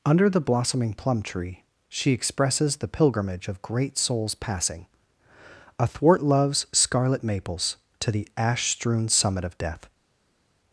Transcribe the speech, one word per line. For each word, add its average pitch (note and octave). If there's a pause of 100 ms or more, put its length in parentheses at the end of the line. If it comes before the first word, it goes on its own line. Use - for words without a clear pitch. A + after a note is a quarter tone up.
Under F3
the F#3
blossoming B2
plum A#2+
tree, F#2 (260)
She -
expresses C#3
the G#2+
pilgrimage G#2
Of F#2
great C3
souls A2
passing, F2+ (920)
Athwart D#3
love's C#3
scarlet B2+
maples F#2+ (240)
To -
the G#2 (100)
ash A#2
strewn A2+
summit F#2+
of F2
death. E2 (840)